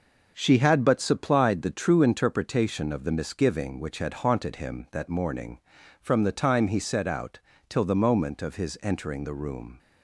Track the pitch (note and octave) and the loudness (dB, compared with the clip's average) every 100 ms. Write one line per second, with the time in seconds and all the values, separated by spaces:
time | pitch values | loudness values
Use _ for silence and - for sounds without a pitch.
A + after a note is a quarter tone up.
0 | _ _ _ - - B2+ D3 D#3 B2 B2 | _ _ _ -4 4 6 6 4 4 2
1 | - C3+ - C#3+ B2 F#2 F2+ - - F3 | 0 -2 2 2 4 2 -2 -2 2 6
2 | C3+ A2 B2 - F#2+ B2+ A2 - D2+ C#2+ | 6 4 0 0 -2 -2 -2 -2 -4 -4
3 | C#2+ D#2+ D2+ - C3+ D#2+ C2+ C2 D2+ - | -2 -2 -4 0 0 2 -6 -8 -10 -6
4 | D2+ - B2 A#2 D#2 - C2+ B1 A#1+ D#2 | -6 -2 0 0 -2 -8 -8 -8 -8 -8
5 | D2+ E2+ F2 C2 A#1 A#1+ _ - - _ | -4 -2 -2 -4 -10 -14 _ -20 -20 _
6 | - A#2+ G2+ - C#3+ B2+ G#2+ G#2 - A2+ | 0 2 2 0 0 2 2 0 -2 -2
7 | F#2 C#2+ A#1+ - _ _ _ - F#2 G2 | -2 -6 -8 -16 _ _ _ -2 2 2
8 | A#2 A2+ D2 D2+ E2 - E2+ - G#2 F2+ | 4 4 0 -4 -8 -6 -6 -4 -4 -4
9 | D#2 C#2+ C#2+ D2 D2 B1+ A#1 B1 _ _ | -4 -6 -6 -6 -6 -8 -12 -18 _ _